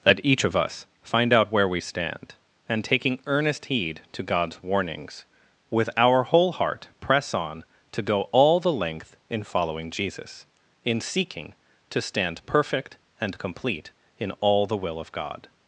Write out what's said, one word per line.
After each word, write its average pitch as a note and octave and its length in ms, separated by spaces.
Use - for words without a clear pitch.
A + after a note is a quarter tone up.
Let G2 180
each C#3 200
of F2 120
us - 320
find A#2 300
out G#2+ 200
where G2+ 160
we F2+ 120
stand, - 560
and A2 160
taking B2+ 440
earnest D3 380
heed F2 380
to G2 100
God's F2 400
warnings, F2 640
with A2+ 260
our B2 260
whole E3+ 300
heart - 360
press - 340
on E2 300
to A2+ 120
go G2+ 280
all D3+ 300
the E3+ 120
length E2 440
in A2 140
following E2 480
Jesus, - 560
in A#2 160
seeking A2 520
to B2 120
stand F2 460
perfect - 500
and G2+ 180
complete F#2 520
in G2+ 140
all G#2 340
the G#2 100
will E2 240
of D#2+ 100
God. D2 380